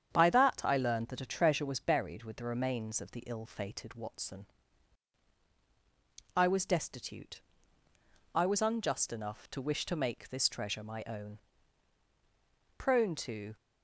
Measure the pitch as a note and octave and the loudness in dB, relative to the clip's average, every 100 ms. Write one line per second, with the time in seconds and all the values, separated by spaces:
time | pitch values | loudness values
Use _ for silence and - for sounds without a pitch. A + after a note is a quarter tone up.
0 | _ - E3+ A#3+ C4+ - - C#3 B2 A#2 | _ 6 6 8 6 4 0 2 2 0
1 | A#2 B2+ C3+ - E3+ C#3+ C#3+ C3+ - D3 | -2 -8 -8 4 4 4 -2 -2 2 2
2 | F2+ E2+ A2+ G#2+ A#2+ A#2+ C3 B2 A2 A2 | 0 -8 -10 -6 -4 -2 0 -2 -4 -6
3 | F#2 A#2+ - A2+ A2+ - G2+ - A2+ A#2 | -6 -10 -8 -8 -8 -8 -6 -6 -12 -10
4 | A2 - - G2 G2+ _ _ _ _ _ | -10 -8 -10 -10 -16 _ _ _ _ _
5 | _ _ _ _ _ _ _ _ _ _ | _ _ _ _ _ _ _ _ _ _
6 | _ - _ - F3+ F#3+ - F3 - A#2+ | _ -20 _ 2 4 2 2 0 0 -10
7 | - G2+ G2+ - _ _ _ _ _ _ | -12 -12 -14 -20 _ _ _ _ _ _
8 | _ - _ E3 F#3 G3+ A3 A3+ E3+ B2+ | _ -20 _ 0 2 2 2 0 -2 -2
9 | - A2+ G#2 G#2 - - C3 C#3+ - E3 | -4 -4 -6 -8 -8 -4 -2 -2 -2 0
10 | B2+ - - C3 - - G#2 - G#2+ A2 | 0 -2 -8 -2 -2 -2 -6 -6 -6 -8
11 | G#2+ G#2+ G#2 G#2 _ _ _ _ _ _ | -8 -8 -10 -14 _ _ _ _ _ _
12 | _ _ _ _ _ _ _ _ - B3+ | _ _ _ _ _ _ _ _ 4 4
13 | G#3+ D#3 - A2 G#2 A2 _ _ | 4 0 -6 -6 -8 -12 _ _